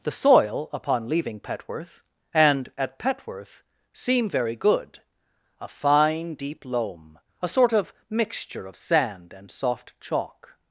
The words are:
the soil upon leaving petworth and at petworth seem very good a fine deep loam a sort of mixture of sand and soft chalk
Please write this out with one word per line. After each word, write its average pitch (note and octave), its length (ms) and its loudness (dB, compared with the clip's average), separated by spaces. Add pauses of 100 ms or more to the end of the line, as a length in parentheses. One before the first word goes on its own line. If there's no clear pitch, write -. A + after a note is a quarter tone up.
the D3+ 80 -2
soil C#3+ 600 4
upon B2+ 340 -2
leaving B2+ 320 -2
petworth A#2+ 600 -10 (320)
and C#3+ 440 4
at C3+ 200 -4
petworth G#2+ 640 -6 (320)
seem A#3+ 360 0
very A#2+ 260 -2
good A#2 440 0 (600)
a - 80 -10
fine D#3 680 2
deep C#3 320 -10
loam F#2+ 540 -4 (240)
a F3 60 -2
sort A#3+ 240 4
of G3+ 200 0 (160)
mixture G#3+ 580 -4
of F#2+ 100 -12
sand G#2 580 -2
and G2 180 -16
soft - 480 -4
chalk - 580 -6 (140)